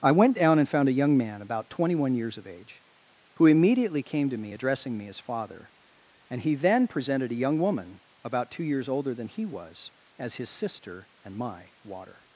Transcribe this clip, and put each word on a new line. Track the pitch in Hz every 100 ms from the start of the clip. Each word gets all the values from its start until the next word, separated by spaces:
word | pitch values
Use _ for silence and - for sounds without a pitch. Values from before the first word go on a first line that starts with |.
I | 147
went | 160 240
down | 226 160 156
and | 139
found | 151 139
a | 131
young | 143
man, | 139 113 104
about | 104 113 -
twenty | - 170
one | 170 135
years | 127 113 107
of | 101
age, | 87 - - _ _ _ _ _
who | -
immediately | 160 156 180 247 226 151
came | - 151 139
to | 120
me | 104
addressing | 104 131 131 131
me | 110 101
as | 98
"father," | - 117 104 95 - _ _ _ _ _ _
and | 127
he | 143
then | 143 170 240 247
presented | 156 131 135 127
a | 120
young | 131 156
woman, | 185 147 87 95 _ _
about | 120 123 123
two | -
years | 160 139 127
older | 131 139
than | 120 110
he | - 214
was, | 101 82 85 - _ _ -
as | 123
his | - 120
sister | - 208 - - 90 98 _
and | 101
my | 101 120 87 90 _
water. | 104 95 92 95 _